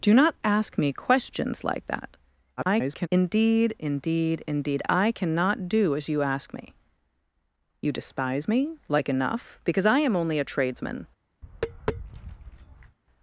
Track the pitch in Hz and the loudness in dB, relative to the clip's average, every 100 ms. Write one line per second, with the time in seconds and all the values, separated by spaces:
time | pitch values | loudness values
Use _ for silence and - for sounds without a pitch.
0 | - 233 320 - 214 208 214 - 147 - | 6 6 6 2 0 0 0 0 -2 -2
1 | - 254 - - - - - - - - | 2 2 2 -4 -4 -2 -2 -4 -4 -8
2 | - - _ _ _ - 175 214 139 - | -8 -20 _ _ _ -6 -2 0 -2 -4
3 | 165 180 180 214 226 226 226 - 156 143 | 0 2 2 2 4 4 2 -2 -4 -2
4 | 165 165 160 160 - 147 147 139 - 175 | 0 0 0 -2 -2 -2 0 -2 2 2
5 | 214 - 170 160 185 - 180 220 190 143 | 2 0 0 2 0 -2 0 2 2 0
6 | 151 151 143 139 - - - _ _ _ | -2 0 0 -2 -6 -14 -14 _ _ _
7 | _ _ _ _ _ _ _ _ 147 127 | _ _ _ _ _ _ _ _ -4 -4
8 | - - 131 135 151 233 294 320 - 147 | -8 -4 -2 -2 0 0 0 -6 0 0
9 | 139 131 131 240 - - - 170 196 262 | 2 0 0 -2 -6 -4 0 2 4 4
10 | 294 190 165 151 139 - 127 123 - - | 2 0 0 0 -2 0 -2 -2 -8 -8
11 | 170 _ _ _ - - - - - 466 | -12 _ _ _ -20 -8 -8 -6 -6 -6
12 | - - - - - - - - - _ | -12 -14 -16 -16 -18 -20 -20 -20 -20 _
13 | _ _ | _ _